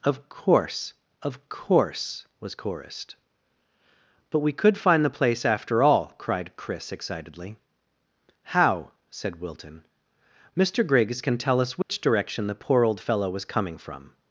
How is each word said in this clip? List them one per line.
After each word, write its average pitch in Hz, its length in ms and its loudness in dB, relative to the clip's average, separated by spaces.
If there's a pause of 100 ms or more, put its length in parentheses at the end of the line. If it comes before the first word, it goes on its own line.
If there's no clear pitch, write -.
"Of 139 260 -2
course - 640 0 (280)
of - 260 -8
course!" - 760 0 (140)
was 101 160 -12
chorused. 78 600 -10 (1160)
"But 156 80 0
we 147 120 0
could 208 240 4
find 160 300 4
the 139 60 2
place, 120 340 0
after 113 380 2
all," 117 340 4
cried 90 380 -4
Chris - 360 -8
excitedly. 85 680 -10 (880)
"How?" 127 480 0 (180)
said 87 280 -8
Wilton. 80 460 -12 (720)
"Mister 185 260 0
Griggs 123 400 2
can 123 180 -2
tell 127 240 2
us 127 180 -4
which - 220 -6
direction 107 460 0
the 101 80 -4
poor 123 300 2
old 110 160 0
fellow 101 320 -2
was 95 160 -6
coming 90 320 -2
from." 69 340 -16 (180)